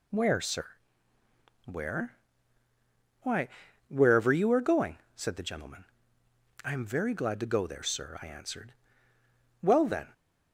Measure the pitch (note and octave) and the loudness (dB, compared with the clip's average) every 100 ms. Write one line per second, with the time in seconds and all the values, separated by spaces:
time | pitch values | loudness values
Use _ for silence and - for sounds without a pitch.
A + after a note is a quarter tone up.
0 | _ G#3 A#3 A2 - - - _ _ _ | _ 0 2 2 -2 -6 -8 _ _ _
1 | _ _ _ _ _ _ - E2+ D2+ B2+ | _ _ _ _ _ _ -12 -8 -6 -6
2 | A#3+ _ _ _ _ _ _ _ _ _ | -8 _ _ _ _ _ _ _ _ _
3 | _ _ C4 G#3 B2 - - _ _ C3+ | _ _ -4 -4 -4 -10 -20 _ _ 6
4 | C3 A#2 A2 D#3 G#3+ B3 B3 E4+ F#2+ D#2+ | 8 8 6 2 2 2 2 2 0 -6
5 | _ - - G2 E2+ D#2+ C#2 C#2+ - _ | _ -8 -8 -8 -10 -10 -14 -18 -20 _
6 | _ _ _ _ _ - - C#3 A2 C3+ | _ _ _ _ _ -14 -10 -8 -4 -2
7 | A3+ A3+ A#2+ G#2+ A#2+ A2 F2 C#2+ - - | -2 -2 -4 -4 -2 -2 -2 -6 -8 -8
8 | D2 D#2+ E2 D2 D2 - A#2+ _ _ _ | -10 -14 -14 -14 -12 -14 -16 _ _ _
9 | _ _ _ _ _ _ E3+ C#4 C#4+ F2 | _ _ _ _ _ _ 4 4 4 -2
10 | - _ _ _ _ | -8 _ _ _ _